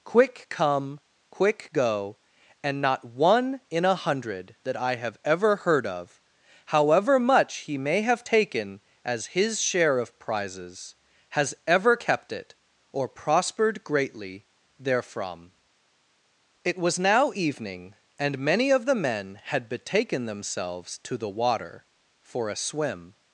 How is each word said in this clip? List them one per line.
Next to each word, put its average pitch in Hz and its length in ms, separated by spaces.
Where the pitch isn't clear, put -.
Quick - 460
come, 143 500
quick - 440
go, 107 440
and 139 180
not 131 240
one 208 640
in 170 160
a 190 100
hundred 110 680
that 127 140
I 127 180
have 117 300
ever 190 320
heard 151 280
of, 90 360
however 170 520
much 240 400
he 147 180
may 147 240
have 233 240
taken 110 580
as 120 340
his 214 240
share 156 380
of - 200
prizes, 92 760
has 143 260
ever 190 320
kept - 380
it, 92 220
or 131 180
prospered 196 760
greatly 110 640
therefrom." 98 720
It 180 160
was 170 200
now 214 340
evening, 107 600
and 143 200
many 196 320
of 247 160
the 277 80
men 107 480
had 127 260
betaken 139 560
themselves 98 760
to - 160
the 110 140
water, 101 560
for 113 260
a 101 60
swim. 104 600